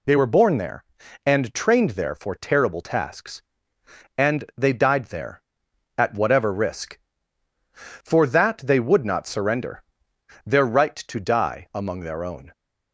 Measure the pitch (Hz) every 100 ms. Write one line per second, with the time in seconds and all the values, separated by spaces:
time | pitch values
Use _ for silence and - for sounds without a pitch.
0 | - 143 127 156 226 131 85 - _ _
1 | - - - 139 120 - - 240 196 95
2 | 76 73 101 90 - 143 120 85 - 123
3 | 71 - - - _ _ _ _ _ -
4 | _ - 143 147 - - 135 113 135 139
5 | 113 85 58 - _ _ _ _ _ -
6 | 117 101 107 131 110 95 101 - - -
7 | _ _ _ _ _ _ _ - - -
8 | - 160 147 156 208 220 127 139 117 185
9 | 107 87 - - 101 120 73 - _ _
10 | _ _ _ - - 139 131 123 151 -
11 | - 113 92 117 82 62 85 104 98 92
12 | 82 80 87 78 80 _ _ _ _